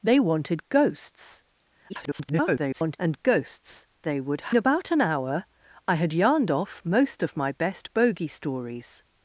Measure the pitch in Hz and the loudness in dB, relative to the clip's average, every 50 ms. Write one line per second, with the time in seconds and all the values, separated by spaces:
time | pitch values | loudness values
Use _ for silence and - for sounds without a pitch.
0 | - 220 247 285 240 165 165 156 143 - 175 156 _ _ - 277 294 180 143 - | 4 6 4 6 6 4 2 0 0 -2 -4 -4 _ _ 4 4 4 4 2 -2
1 | - - _ - - - - - _ _ _ _ _ _ _ _ _ - 202 - | -10 -10 _ -8 -10 -8 -10 -12 _ _ _ _ _ _ _ _ _ -14 -14 -8
2 | - 139 - - 151 - 151 240 302 233 156 123 147 135 131 - 160 160 147 - | -6 -6 -6 -6 -4 -2 0 0 2 2 0 0 0 -2 -2 -2 -2 -4 -2 -2
3 | 180 165 147 _ - 247 233 160 117 - - - _ - - - - _ _ _ | -2 -2 -2 _ 2 2 2 2 0 -4 -12 -10 _ -10 -10 -10 -12 _ _ _
4 | - 160 147 139 131 139 147 143 - - 233 240 196 262 285 175 - - 339 302 | -6 -4 -4 -2 -2 -4 -4 -4 -2 0 0 2 4 4 0 0 0 0 0 2
5 | 240 160 160 139 131 131 139 170 - _ _ _ _ _ - - _ - 180 151 | 2 2 2 0 0 -2 -2 -4 -4 _ _ _ _ _ -20 -8 _ -2 0 0
6 | 175 160 156 170 185 240 302 320 247 160 143 139 190 - - - _ 170 185 233 | 0 0 2 2 4 4 4 2 2 2 0 0 -2 -4 -8 -8 _ 0 2 4
7 | 277 - - - 175 151 - 156 135 139 135 _ 165 185 190 - - - _ 220 | 2 2 0 -4 -4 -4 -2 -2 -2 -2 -2 _ -4 -4 -4 -6 -14 -4 _ 2
8 | 240 247 190 - 175 147 - - - 147 131 131 123 120 120 120 - - - - | 2 2 2 -2 -6 -6 -6 -6 -4 -4 -4 -4 -6 -8 -10 -10 -10 -10 -12 -12
9 | _ _ _ _ | _ _ _ _